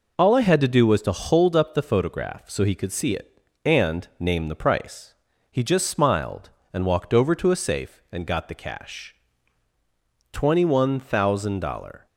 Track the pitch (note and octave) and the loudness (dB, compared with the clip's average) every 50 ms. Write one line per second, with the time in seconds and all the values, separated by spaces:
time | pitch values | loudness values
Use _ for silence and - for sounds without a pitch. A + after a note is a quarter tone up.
0 | _ _ _ - E3+ G3 A#3 C4+ B3 F#3+ E3+ D3 C#3 B2+ B2 B2+ A#2 A2 G#2+ G2+ | _ _ _ 2 4 4 4 4 4 4 4 4 4 4 4 4 6 6 4 2
1 | - G2+ F#2 - - - D#3+ E3 F3 F3+ E3 D#3+ D3+ - - D3+ - - A2+ F#2+ | 2 -2 -4 -4 -2 2 2 4 4 4 2 2 0 0 -4 -6 -2 0 0 0
2 | E2+ E2 - D2 A#1 G1+ - - _ - - - G2 G2+ F#2+ - - F#2+ - - | 0 -2 -6 -6 -8 -8 -10 -14 _ -12 -4 -2 0 0 0 -2 -6 -6 -6 -4
3 | - C#3 G2 - - _ _ _ _ _ _ _ _ C#3+ D#3+ C3+ G2 D#2+ D#2+ F2 | -2 -2 -4 -4 -8 _ _ _ _ _ _ _ _ 2 2 4 2 2 -2 -4
4 | - - _ _ F2 F2 F2 E2 D#2+ D#2 D#2 _ - D3 G#2 B1+ - - - - | -8 -12 _ _ -2 0 0 0 -2 -4 -8 _ 0 0 0 0 -4 -10 -18 -20
5 | - - _ _ _ _ _ _ _ _ _ B2+ A#2+ - F3 F#3+ F#3 - - - | -20 -20 _ _ _ _ _ _ _ _ _ -6 -2 0 0 -2 -2 -4 0 0
6 | D3 C3+ G#2 D#2+ C2 A1+ G1+ - - - _ _ _ _ - F#2 F#2 F#2 F2+ F2 | 2 2 2 0 -2 -6 -10 -14 -16 -20 _ _ _ _ -6 -4 0 0 0 -2
7 | - - A#2 A#2 C3 D3+ E3+ - - F3+ F3+ - - - D#2 C#2 C2 - _ _ | 0 2 2 2 2 2 -2 0 0 -2 0 0 -2 -4 -4 -4 -6 -10 _ _
8 | _ _ - F2 F2 E2 F2 E2 - - - - - C#2 A1+ - - - - - | _ _ -10 -10 -6 -4 -4 -4 -4 -8 -16 -12 -12 -12 -12 -12 -14 -16 -16 -16
9 | - - _ _ _ _ _ _ _ _ _ _ _ _ _ _ _ _ _ _ | -16 -18 _ _ _ _ _ _ _ _ _ _ _ _ _ _ _ _ _ _
10 | _ _ _ _ _ _ - - - C#3+ D#3+ F3 F3 E3 C#3 C3 C3 C3+ C3+ C3 | _ _ _ _ _ _ -8 -2 0 2 2 2 2 2 2 2 2 0 -2 -4
11 | C3 - - G#2+ G2 G2+ G2+ G2+ G#2 G#2 G2+ F#2+ F2 C#2+ B1 G#1 G1+ G1+ G1+ - | -4 -4 -2 0 2 0 0 0 -2 -4 -4 -4 -4 -6 -8 -10 -12 -16 -20 -20
12 | _ _ _ | _ _ _